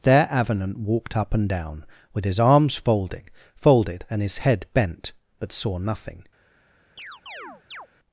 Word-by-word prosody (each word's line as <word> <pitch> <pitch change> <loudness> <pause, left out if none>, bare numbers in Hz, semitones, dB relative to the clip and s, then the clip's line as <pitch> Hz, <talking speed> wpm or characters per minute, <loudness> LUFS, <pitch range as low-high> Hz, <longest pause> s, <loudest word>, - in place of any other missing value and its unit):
There 140 +4 +6
Avenant 110 -7 -2
walked 110 +2 -3
up 105 -2 -2
and 110 -2 0
down, 80 -5 -7 0.3
with 105 - -5
his 95 0 0
arms 140 +4 +6
folded 105 -6 -2 0.3
folded 110 - +3
and 105 -2 -3
his 100 -2 +1
head 130 -4 +1
bent, 100 - -1 0.3
but - - -10
saw 90 - 0
nothing. 100 +3 -8
105 Hz, 135 wpm, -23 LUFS, 95-120 Hz, 0.3 s, There